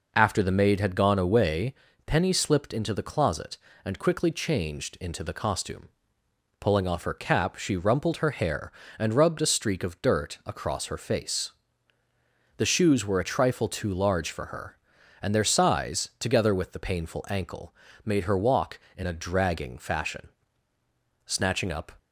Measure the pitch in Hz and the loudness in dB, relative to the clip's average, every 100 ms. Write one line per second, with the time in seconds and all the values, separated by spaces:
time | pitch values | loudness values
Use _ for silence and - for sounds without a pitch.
0 | _ 110 110 - 95 95 101 98 101 92 | _ 4 4 4 2 4 4 4 0 4
1 | 101 98 90 117 87 78 120 - _ _ | 4 4 4 4 4 0 -4 -6 _ _
2 | - 151 185 180 - 117 - 110 107 101 | -2 2 2 0 2 0 0 -6 -4 -4
3 | - - 131 78 - - _ - - 98 | -4 0 2 0 -8 -16 _ -10 -8 -2
4 | - 180 170 - - 135 78 71 - - | 0 2 -2 -2 -2 -2 -2 -6 -10 -8
5 | 90 82 85 - 110 92 - - - _ | -8 -6 -8 -4 -2 -2 -6 -12 -16 _
6 | _ _ _ _ _ _ 107 101 90 85 | _ _ _ _ _ _ 2 2 2 -4
7 | - - - 139 85 - - 95 95 139 | -4 -8 0 0 0 -4 -4 0 2 2
8 | 170 156 156 - 90 73 - - - - | 0 -2 -4 0 -2 -2 -8 -18 -20 -4
9 | 110 117 170 156 156 - 110 92 95 - | 0 4 4 2 -2 0 -2 -2 -4 -2
10 | 131 85 76 - - - - 67 - 82 | 0 0 -2 -12 -12 -6 -4 -4 -6 -10
11 | - 104 - - - _ _ _ _ _ | -4 -4 -2 -6 -6 _ _ _ _ _
12 | _ _ _ _ _ - - - 180 131 | _ _ _ _ _ -4 0 4 6 4
13 | 101 95 87 - 127 - 110 - 107 90 | 2 0 0 2 0 2 -4 -2 -4 0
14 | 101 90 80 - - - - _ _ _ | 2 0 -2 -10 -10 -10 -12 _ _ _
15 | - - 98 107 104 - 180 82 60 - | -20 -8 0 0 2 4 4 2 -2 -6
16 | - _ 120 120 107 95 92 95 - 90 | -8 _ 0 2 4 0 -2 -8 -6 -4
17 | 82 - - 101 98 - - _ - - | -4 -10 -6 -4 -4 -10 -14 _ -20 -12
18 | - 101 87 95 110 127 - - _ - | -2 -2 0 2 4 2 0 -10 _ -8
19 | 87 85 87 92 92 80 67 62 - 80 | -6 -6 -2 2 2 0 -8 -10 -6 -4
20 | - - - _ _ _ _ _ _ _ | -4 -10 -18 _ _ _ _ _ _ _
21 | _ _ - - 95 92 98 76 - - | _ _ -8 -2 0 0 -4 -6 -8 -20
22 | _ | _